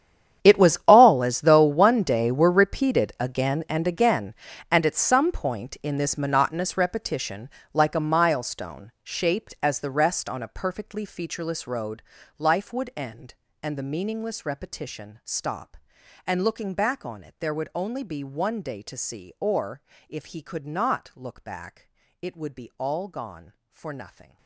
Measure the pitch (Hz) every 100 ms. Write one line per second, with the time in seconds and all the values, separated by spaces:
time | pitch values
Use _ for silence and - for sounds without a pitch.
0 | _ _ _ _ 196 196 180 - - 214
1 | 247 135 123 123 156 156 151 147 208 247
2 | 156 117 117 131 170 180 196 - 269 175
3 | 107 - 127 127 131 151 - 160 170 170
4 | 233 147 98 - - - - 170 160 -
5 | - 262 330 - 139 113 110 - 147 143
6 | 143 - 143 139 139 165 185 - 180 220
7 | - 139 - 98 123 - _ 151 151 160
8 | 151 160 170 139 120 - 87 71 107 _
9 | - - 175 202 - - 147 139 143 135
10 | 160 - - 123 117 - 185 180 - 208
11 | 208 - 165 - 165 160 - 120 107 110
12 | _ - - _ 156 175 - 240 254 -
13 | 127 107 127 _ _ _ 156 143 139 156
14 | 202 220 226 220 156 139 190 - 131 -
15 | 104 107 - - 151 107 - - _ _
16 | _ - - 180 202 220 202 185 220 277
17 | 127 104 78 _ 160 151 151 170 202 254
18 | 214 147 139 139 196 226 139 104 - 127
19 | - 110 90 - 208 180 101 131 _ _
20 | _ 151 - 165 - 170 139 160 240 160
21 | - - 127 - - 90 87 _ _ _
22 | _ _ 180 165 151 131 117 _ 131 156
23 | 196 147 113 85 82 _ _ _ 160 139
24 | 110 _ - _